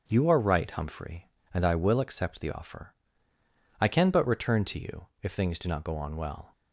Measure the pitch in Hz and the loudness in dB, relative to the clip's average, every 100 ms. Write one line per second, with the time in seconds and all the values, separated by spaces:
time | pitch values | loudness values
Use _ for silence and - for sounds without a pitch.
0 | _ 113 160 160 104 90 - - 80 - | _ 2 4 4 6 2 2 -6 -6 -8
1 | - 85 _ _ _ 90 87 85 92 120 | -12 -12 _ _ _ 0 2 2 2 2
2 | 127 - 90 - 78 - - - - _ | 0 -4 -6 -6 -8 -8 -12 -16 -18 _
3 | _ _ _ _ _ _ _ _ 107 160 | _ _ _ _ _ _ _ _ 2 4
4 | 185 180 127 117 - 113 95 - - - | 4 4 2 0 2 0 0 -4 -10 -12
5 | - _ 98 - 92 82 87 80 80 78 | -18 _ -6 -2 -2 -2 -4 -4 -4 -6
6 | 73 78 78 - - _ _ | -6 -6 -6 -8 -16 _ _